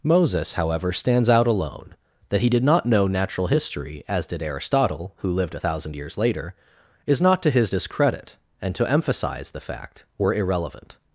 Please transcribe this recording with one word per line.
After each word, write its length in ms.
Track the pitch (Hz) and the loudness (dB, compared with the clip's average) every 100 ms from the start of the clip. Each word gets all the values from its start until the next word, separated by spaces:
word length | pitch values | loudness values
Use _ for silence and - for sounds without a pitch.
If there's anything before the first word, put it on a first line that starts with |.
Moses, 500 | 151 175 156 90 76 | 4 4 4 0 -2
however, 380 | - 82 82 90 | -2 -2 0 -2
stands 380 | 90 - 123 117 | -2 2 2 4
out 160 | 117 | 4
alone. 500 | 120 104 76 - - - _ _ _ | 4 0 -2 -8 -18 -20 _ _ _
That 120 | 98 | 0
he 80 | 117 | 2
did 140 | 117 | 2
not 220 | 135 170 | 4 2
know 220 | 123 107 98 | 4 2 4
natural 400 | 95 95 - 90 | 0 -2 -2 0
history 560 | 156 - 76 73 76 - | 0 -2 -8 -8 -12 -4
as 180 | 95 | -4
did 160 | 80 82 | -4 -6
Aristotle, 720 | 78 69 - 139 127 76 90 _ | -6 -6 0 2 2 -2 -10 _
who 120 | 95 | -2
lived 240 | 90 87 | 0 -2
a 60 | 71 | -2
thousand 380 | 85 80 80 | -4 -4 -6
years 220 | 73 71 - | -8 -8 -2
later, 380 | 120 82 78 - _ _ _ _ - | 0 -2 -8 -12 _ _ _ _ -2
is 160 | 135 | 2
not 180 | 185 185 | 4 4
to 80 | 160 | 2
his 200 | 123 107 | 2 2
discredit, 680 | 95 - - 143 92 - - _ _ | 0 -2 0 0 0 -12 -20 _ _
and 140 | 95 - | -6 -2
to 140 | - | 0
emphasize 600 | 151 151 - 71 64 76 | 2 0 -2 -4 -6 -10
the 80 | 73 | -12
fact 440 | - 60 - - _ - | -10 -12 -12 -20 _ -2
were 160 | 98 | 0
irrelevant. 640 | 104 92 90 80 - - - _ | 2 0 0 -2 -8 -20 -20 _